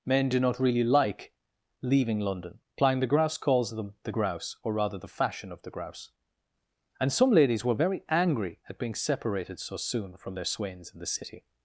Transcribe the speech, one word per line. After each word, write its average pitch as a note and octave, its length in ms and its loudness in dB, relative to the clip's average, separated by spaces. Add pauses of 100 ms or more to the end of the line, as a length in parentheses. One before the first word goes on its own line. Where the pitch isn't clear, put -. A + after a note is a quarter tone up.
Men C3+ 240 2
do B2+ 100 2
not B2+ 200 2
really B2 240 4
like A#2+ 500 2 (480)
leaving B2 380 2
London F#2+ 400 -4 (180)
plying C3 240 2
the C3 60 2
grouse D3+ 300 2
calls B2 320 2
them, G#2+ 240 -6 (120)
the A2 60 -4
grouse, G2 540 -2
or A2 100 -2
rather G#2 240 -2
the E2+ 100 -10
fashion A2 440 -4
of F2 120 -14
the - 80 -12
grouse. - 400 -12 (880)
And C3+ 100 2
some C4 200 4
ladies B2+ 340 6
were A#2+ 100 2
very F3 320 0
angry D#3+ 640 0
at - 80 -12
being A#2 160 -4
separated G2 640 -4
so - 200 -10
soon F#2+ 380 -6
from F#2+ 200 -10
their F#2 100 -6
swains F#2 480 -8
in E2+ 80 -18
the E2+ 60 -8
city. - 400 -10 (180)